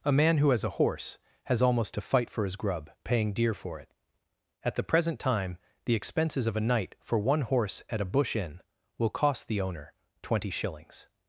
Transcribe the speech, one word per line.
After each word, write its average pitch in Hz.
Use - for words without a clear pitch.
A 147
man 151
who 143
has 117
a 110
horse -
has 120
almost 123
to -
fight 123
for -
his 92
grub, 87
paying 110
dear 117
for 82
it. -
At 120
the 120
present 160
time 95
the 120
expenses 139
of 104
a 107
night 117
for -
one 135
horse 117
at 104
a 92
bush 135
inn 85
will 113
cost -
the 104
owner 87
twenty 107
shillings. -